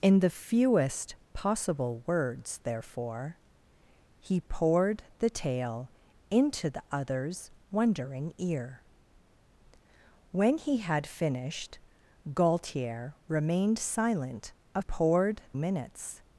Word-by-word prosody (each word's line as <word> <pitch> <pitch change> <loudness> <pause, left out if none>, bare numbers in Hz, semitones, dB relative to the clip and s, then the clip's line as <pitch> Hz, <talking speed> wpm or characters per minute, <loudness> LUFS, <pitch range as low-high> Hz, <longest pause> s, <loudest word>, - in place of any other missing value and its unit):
In 195 0 +9
the 185 -1 +6
fewest 220 - +3 0.2
possible 150 - -1
words, 160 -8 -1
therefore, 120 +5 -6 0.8
he 185 -3 0
poured 180 +8 +2 0.2
the 230 - +4
tale 125 - -3 0.4
into 240 - +4
the 135 - -9
other's 140 +4 -3 0.2
wondering 165 - 0
ear. 135 -9 -4 1.5
When 215 - +5
he 290 -4 +1
had 155 -10 0
finished, 145 -2 -4 0.5
Gaultier 140 -6 +1
remained 175 +7 +2
silent 180 - -1 0.2
a 195 - 0
poured 180 +3 +3
minutes. 155 -1 -4
165 Hz, 90 wpm, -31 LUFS, 130-195 Hz, 1.5 s, In